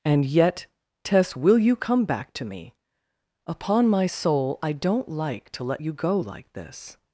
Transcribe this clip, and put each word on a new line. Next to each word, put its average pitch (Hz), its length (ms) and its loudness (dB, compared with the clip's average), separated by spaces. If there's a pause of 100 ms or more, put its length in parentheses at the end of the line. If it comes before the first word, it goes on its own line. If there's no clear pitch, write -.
And 147 220 2
yet, 160 420 2 (360)
Tess, 190 340 2
will 175 220 6
you 233 180 4
come 247 280 0
back 135 300 -4
to - 100 -8
me! 95 300 -12 (720)
Upon 214 420 2
my 190 180 4
soul, 143 560 0
I 156 100 -2
don't 185 360 -2
like 156 440 -8
to - 120 -10
let 131 180 -4
you 151 140 -6
go 180 260 -2
like 101 360 -8
this!" - 440 -16 (160)